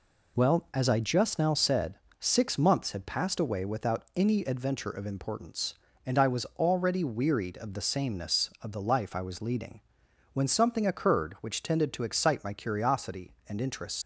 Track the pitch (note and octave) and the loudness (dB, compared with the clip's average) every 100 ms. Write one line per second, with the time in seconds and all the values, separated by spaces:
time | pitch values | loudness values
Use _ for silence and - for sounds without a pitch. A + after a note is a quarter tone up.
0 | _ _ _ - B2+ E3+ - C3 B2+ A2+ | _ _ _ 2 4 4 0 0 2 2
1 | A2+ E3 G#3+ - D#3 D3+ - B2+ E2 - | 2 2 2 2 2 2 2 2 0 -8
2 | _ _ - - B3 - E3 E3 - G2 | _ _ 0 2 2 4 4 4 2 -8
3 | - B2 F#3 - D3 G2 G2 G#2+ A#2+ A#2 | -4 -2 -2 0 0 0 -2 -2 0 -2
4 | - - G3+ G#3+ - B2+ C3 C3+ G2+ - | -2 0 2 2 0 -2 -2 -2 -4 -6
5 | G2+ G2 - G#2+ D#2+ - - - _ _ | -6 -6 -6 -6 -8 -8 -8 -8 _ _
6 | - B2+ C3+ B2 - - E3 F#3 F#3 F3+ | -2 2 4 2 -6 0 0 2 0 0
7 | D3+ A2 D3 C3 F2+ - A2 F#2+ - C#3 | -2 0 2 2 0 -6 -8 -4 -4 -2
8 | C#3 F#2+ D#2+ - - - A2 G2+ G2+ C3 | -2 -4 -2 -2 -4 -8 -8 -4 0 0
9 | G2+ F#2 F#2 F2+ A2 B2 - - _ _ | 0 -4 -6 -6 -4 -4 -6 -14 _ _
10 | _ _ _ C3+ C#3 - A#3 A#3 G3+ - | _ _ _ -2 0 4 4 4 0 2
11 | G3+ A#2 D#2 - A2+ - - D#3+ D3+ - | 2 2 0 -6 -8 -6 0 0 0 -2
12 | A2+ - D#3+ C3 G2+ G#2 A#2 G#2 A#2+ C3+ | -4 2 2 2 -4 -6 -4 0 2 0
13 | - F#2+ F2 - - G#2 C3 - E2+ - | -2 -10 -12 -20 -8 -4 -4 -4 -8 -8